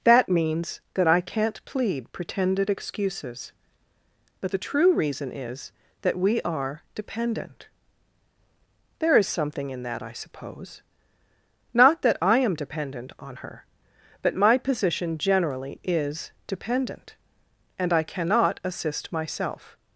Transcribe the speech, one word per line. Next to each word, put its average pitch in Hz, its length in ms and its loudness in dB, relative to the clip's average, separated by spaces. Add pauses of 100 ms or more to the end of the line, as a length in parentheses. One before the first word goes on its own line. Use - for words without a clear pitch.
"That 240 260 6
means 165 520 0 (140)
that 180 120 4
I 170 140 6
can't 214 440 -4
plead 208 460 -2
pretended 190 580 -2
excuses. 190 800 -6 (880)
But - 140 -2
the 190 80 -2
true 330 340 4
reason 147 400 0
is 127 400 -8 (300)
that 185 160 0
we 208 240 2
are 147 400 -4 (120)
dependent." 220 720 -6 (1300)
"There 320 160 4
is 202 100 6
something 147 440 -4
in 127 120 -8
that, 117 180 -6
I 117 120 -10
suppose." - 720 -14 (920)
"Not 262 300 6
that 247 180 4
I 208 180 4
am 220 160 2
dependent 139 640 -6
on 135 180 -12
her. - 300 -14 (560)
But - 140 0
my 214 240 4
position 175 600 0
generally 151 640 0
is 151 480 -2 (160)
dependent, - 680 -4 (640)
and 175 140 2
I 160 100 4
cannot 180 600 0
assist - 480 -6
myself." - 680 -6 (160)